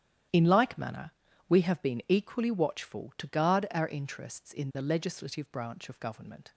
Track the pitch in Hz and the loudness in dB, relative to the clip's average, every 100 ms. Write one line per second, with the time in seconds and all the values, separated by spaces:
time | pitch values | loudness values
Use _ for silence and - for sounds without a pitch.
0 | _ _ _ 175 165 196 247 - 127 - | _ _ _ 6 8 6 4 -2 -8 -8
1 | 151 _ _ _ _ 180 170 165 139 120 | -10 _ _ _ _ 4 4 0 -2 -4
2 | - 190 - - 233 202 151 - - 107 | 2 2 2 -4 -2 0 -2 -2 -12 -12
3 | 110 - 143 156 165 190 190 165 160 147 | -12 -12 -6 0 4 2 0 -4 -4 -4
4 | 139 - 120 - - - 139 139 139 165 | -8 -10 -12 -14 -14 -8 -6 -4 -2 0
5 | 175 - 139 - 143 131 117 - - - | -2 -8 -10 -10 -8 -8 -8 -10 -14 -8
6 | 117 - 101 135 - | -8 -8 -14 -16 -18